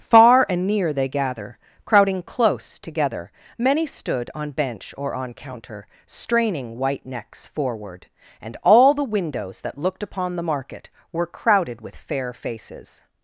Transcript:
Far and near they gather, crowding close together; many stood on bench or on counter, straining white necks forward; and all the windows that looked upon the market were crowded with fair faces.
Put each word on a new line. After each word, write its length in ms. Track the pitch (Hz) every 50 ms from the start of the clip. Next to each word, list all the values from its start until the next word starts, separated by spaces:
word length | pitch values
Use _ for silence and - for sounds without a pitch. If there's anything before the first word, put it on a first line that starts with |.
Far 440 | _ _ - 226 226 240 247 262 262 -
and 180 | 180 175 185
near 240 | 196 214 208 185 160
they 160 | 143 135 135
gather, 500 | 131 135 139 139 131 127 - 104 107 107 _ _ _ _ _ _
crowding 380 | - 233 202 202 196 190 185 175
close 560 | - - - 233 202 135 110 - - - -
together; 520 | - 170 151 156 147 135 117 90 85 - _ _ _ - - -
many 280 | 233 254 285 311 330
stood 440 | 294 - - - - 147 123 123 - -
on 160 | 151 151 147
bench 420 | 135 - 143 131 117 98 - - - -
or 160 | 139 135 -
on 200 | 127 131 123 113
counter, 520 | - - 139 127 117 - - 107 104 101 _ _ _ _
straining 720 | - - - - - 233 233 233 220 185 143 127 113 113 120
white 280 | 131 135 143 - _
necks 400 | - 131 120 - _ - - -
forward; 640 | - _ 151 143 127 117 107 107 98 87 90 - _ _ _ _ - - _
and 140 | - 113 117 - -
all 300 | 175 208 240 254 277 285
the 100 | 269 285
windows 560 | 233 208 202 180 156 - 160 101 92 - -
that 180 | - 117 - 143
looked 240 | 147 185 - _
upon 340 | 208 - - 196 180 180 180
the 60 | 175
market 480 | 165 170 151 139 131 - - - - - _ _ _ _
were 140 | - 165 175
crowded 540 | - - - - 233 208 196 175 127 120 110
with 160 | 107 101 -
fair 380 | - - - 151 135 131 123 123
faces. 680 | - - 131 117 110 - - 87 69 - - - - _ _ _ _